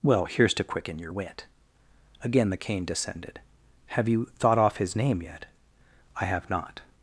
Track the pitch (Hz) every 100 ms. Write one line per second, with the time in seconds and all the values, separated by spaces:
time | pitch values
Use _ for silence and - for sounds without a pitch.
0 | 143 110 85 - 113 - - - - 80
1 | 82 92 92 - - _ _ _ _ _
2 | _ _ 120 123 104 92 - 101 87 82
3 | - 87 - - _ _ _ _ _ -
4 | 113 113 120 - 117 113 107 - 95 107
5 | 135 92 85 - - _ _ _ _ _
6 | _ - 95 90 - 90 - - - _